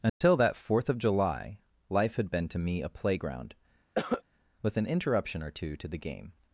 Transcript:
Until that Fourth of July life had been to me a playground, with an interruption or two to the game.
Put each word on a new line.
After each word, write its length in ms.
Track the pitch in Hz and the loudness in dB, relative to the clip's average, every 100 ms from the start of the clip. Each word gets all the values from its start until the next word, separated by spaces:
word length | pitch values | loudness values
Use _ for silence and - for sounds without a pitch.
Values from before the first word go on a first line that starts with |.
Until 320 | 113 _ 175 165 | 0 _ 4 6
that 180 | 117 | 4
Fourth 340 | - - 110 120 | 2 0 2 2
of 80 | 120 | 0
July 640 | 113 98 95 65 50 107 _ _ _ | 2 4 2 -2 -8 -14 _ _ _
life 280 | 95 110 | 0 2
had 160 | - 98 | 0 -2
been 160 | 87 85 | -2 -2
to 100 | 87 | -2
me 240 | 87 90 | -2 -2
a 80 | 73 | -4
playground, 640 | - 104 95 78 64 58 - _ _ _ - - 240 _ _ _ _ | -2 0 0 -2 -6 -10 -16 _ _ _ -4 -2 -6 _ _ _ _
with 140 | 110 110 | -2 -2
an 80 | 107 | 0
interruption 580 | 175 151 110 - 85 | 0 2 0 -2 -8
or 80 | 76 | -8
two 240 | - 80 73 | -6 -8 -6
to 100 | 80 | -8
the 120 | 80 | -6
game. 340 | 80 53 - _ _ | -6 -8 -14 _ _